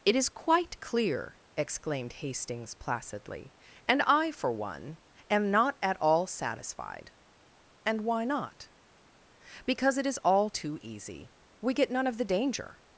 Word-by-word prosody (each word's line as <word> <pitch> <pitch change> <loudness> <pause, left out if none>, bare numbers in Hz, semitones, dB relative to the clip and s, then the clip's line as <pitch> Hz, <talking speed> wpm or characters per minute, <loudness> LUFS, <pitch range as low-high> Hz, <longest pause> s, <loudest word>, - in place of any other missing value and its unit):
"It 205 - +6
is 265 0 +4
quite 335 +1 +2
clear," 235 -3 -1 0.2
exclaimed 145 -4 -3
Hastings 120 -4 -6
placidly; - - -7 0.3
"and 250 +4 +6
I, 305 +4 +5
for 295 - -2
one, 105 - -8 0.3
am 210 -1 +3
not 235 +7 +5
at 190 -1 0
all 160 +3 +5
satisfied." - - -7 0.7
"And 220 0 +1
why 230 +1 0
not?" 285 +3 -4 1.0
"Because 260 +1 +3
it 275 - 0
is 275 -1 0
all 195 +4 +5
too 155 -6 -5
easy. 110 -2 -13 0.3
We 255 +4 0
get 265 -4 +3
none 260 +1 +1
of 250 -3 -1
the 250 - -1
danger." 220 +6 -1
220 Hz, 145 wpm, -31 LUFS, 155-260 Hz, 1.0 s, It